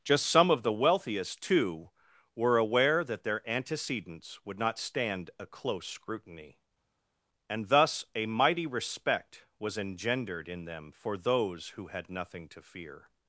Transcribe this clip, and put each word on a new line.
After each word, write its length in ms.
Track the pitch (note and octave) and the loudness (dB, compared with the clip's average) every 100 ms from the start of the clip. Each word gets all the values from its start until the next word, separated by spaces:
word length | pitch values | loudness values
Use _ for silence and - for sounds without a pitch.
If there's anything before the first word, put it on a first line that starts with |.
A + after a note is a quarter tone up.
Just 220 | - C#3+ | 4 2
some 240 | - D#3+ F3+ | 6 6 8
of 140 | C#3+ | 4
the 100 | A2 | 2
wealthiest, 680 | G#2+ D3 F#3 - G2+ F2+ - | 4 4 4 0 -4 -4 -10
too, 500 | - F3+ G#2 D#2+ E2+ _ _ _ _ | 2 2 2 -4 -12 _ _ _ _
were 220 | - A#2+ A#2 | 0 4 4
aware 460 | A2 B2 C#3 D#3+ | 4 4 4 2
that 200 | C#3+ G#2+ | -2 -6
their 240 | A2+ G#2+ - | -4 -4 -2
antecedents 920 | A#2+ B2+ D#3 - B2 F2 D#2+ - - | -4 -4 -6 -4 -6 -8 -14 -16 -14
would 120 | - G2 | -12 -2
not 220 | A2+ - | -2 -2
stand 520 | - C#3 A#2 F#2+ E2 - | -8 -4 -2 -4 -8 -14
a 60 | |
close 420 | F#2+ - C3 F#2+ - | -16 -8 -4 -4 -6
scrutiny; 720 | - - A2 - E2 D2+ _ _ _ _ _ _ _ _ _ _ | -12 -10 -10 -10 -18 -18 _ _ _ _ _ _ _ _ _ _
and 200 | A2 G2+ | -6 4
thus 360 | C#3+ D#3+ - - | 6 6 2 -6
a 120 | A2+ A2 | -4 -2
mighty 400 | A2+ C#3+ F3 D#3+ | 4 4 2 -2
respect 800 | B2 - - - A2 - - _ _ | -4 -6 -4 -2 -2 -4 -20 _ _
was 180 | G#2+ G#2 | -4 -4
engendered 680 | G2 F2+ A2 B2+ G#2+ E2+ D#2 | -6 -4 -2 -2 -4 -8 -8
in 160 | F2+ | -10
them 280 | E2 E2 D2+ | -8 -10 -12
for 240 | - A#2 G2+ | -10 -6 -2
those 540 | G2+ B2+ G#2 E2+ - | 0 2 0 -4 -12
who 180 | - F#2 | -12 -10
had 200 | F#2 F2 | -10 -8
nothing 400 | F#2 F2 F2+ D#2+ | -8 -8 -10 -14
to 140 | - | -18
fear. 460 | - A#2 D#2 D2 _ _ | -18 -16 -14 -16 _ _